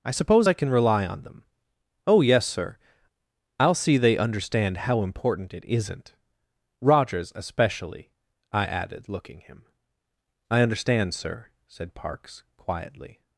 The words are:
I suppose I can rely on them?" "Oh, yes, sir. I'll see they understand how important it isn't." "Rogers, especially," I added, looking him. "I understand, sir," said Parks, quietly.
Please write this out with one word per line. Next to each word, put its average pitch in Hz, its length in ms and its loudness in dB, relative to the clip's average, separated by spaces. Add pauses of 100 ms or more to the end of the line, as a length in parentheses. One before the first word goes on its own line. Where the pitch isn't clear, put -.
I - 80 -6
suppose 214 380 4
I 185 60 4
can 143 160 -2
rely 113 360 4
on 92 180 -8
them?" - 220 -20 (640)
"Oh, 208 140 6
yes, 123 260 4
sir. - 300 -8 (840)
I'll 165 160 4
see 151 220 2
they 120 200 4
understand 104 640 -2
how 117 240 -2
important 95 500 -6
it 87 120 -14
isn't." 104 500 -6 (680)
"Rogers, 127 540 2
especially," - 760 -4 (400)
I 104 140 -2
added, 90 440 -8
looking 90 320 -12
him. - 240 -20 (840)
"I 120 120 4
understand, 110 520 0
sir," - 340 -10 (200)
said - 280 -14
Parks, - 480 -14 (140)
quietly. - 600 -10 (180)